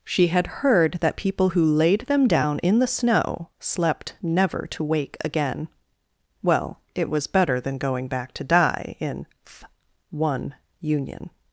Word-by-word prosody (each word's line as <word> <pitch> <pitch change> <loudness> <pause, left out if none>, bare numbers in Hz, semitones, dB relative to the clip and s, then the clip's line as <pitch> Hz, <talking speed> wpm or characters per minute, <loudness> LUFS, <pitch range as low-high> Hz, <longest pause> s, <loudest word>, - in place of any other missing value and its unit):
She 180 -2 +3
had 180 +1 +1
heard 180 - +3
that 160 - +1
people 195 -2 0
who 170 -2 +2
laid 160 +7 +4
them 275 +1 +3
down 150 -10 +2
in 190 +6 +3
the 255 - +4
snow 230 -9 0
slept 165 -3 -2
never 180 +3 0
to - - -5
wake 150 -2 -2
again 155 0 -2 0.7
well, - - 0 0.2
it - - -1
was 150 -2 -1
better 175 -10 +2
than 135 +2 -5
going 130 -1 -3
back 125 -1 -5
to - - -8
die 170 +3 +2
in - - -5 0.2
th - - -21 0.5
one 150 -2 -3 0.2
Union. 150 -5 -4
160 Hz, 155 wpm, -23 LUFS, 150-185 Hz, 0.7 s, laid